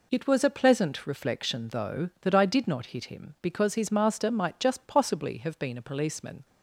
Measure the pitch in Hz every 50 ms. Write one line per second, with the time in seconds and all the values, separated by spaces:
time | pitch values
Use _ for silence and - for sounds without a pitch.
0 | _ _ - 240 - - 269 254 - 285 - - - 262 254 - 202 147 131 -
1 | - 147 139 - - 131 113 - - - - 120 113 113 113 120 107 98 101 -
2 | 165 175 _ _ - 190 190 196 202 190 - 277 233 - 151 123 120 - - 123
3 | - - - - - - 147 _ - 180 - - 208 208 - 226 220 - 214 208
4 | 214 220 208 - - 220 233 214 180 156 - _ - 262 254 - _ - - 294
5 | - - - 151 135 131 127 120 113 165 156 _ 147 131 120 123 120 - 143 139
6 | 151 156 - - - 120 - 131 135 _ _ _